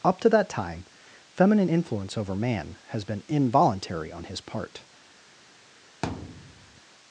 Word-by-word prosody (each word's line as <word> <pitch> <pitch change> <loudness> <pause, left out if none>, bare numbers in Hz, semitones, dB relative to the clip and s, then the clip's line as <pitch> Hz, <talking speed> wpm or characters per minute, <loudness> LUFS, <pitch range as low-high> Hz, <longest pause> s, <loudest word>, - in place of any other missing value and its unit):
Up 185 +1 +3
to 230 - +7
that 215 -3 +5
time 85 -5 -7 0.5
feminine 195 0 +5
influence 120 - -2
over 100 -3 -4
Man 110 +2 -3
has 110 - -6
been 105 0 -7
involuntary 130 -9 +2
on - - -12
his - - -8
part. - - -10
120 Hz, 120 wpm, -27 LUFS, -, 0.5 s, to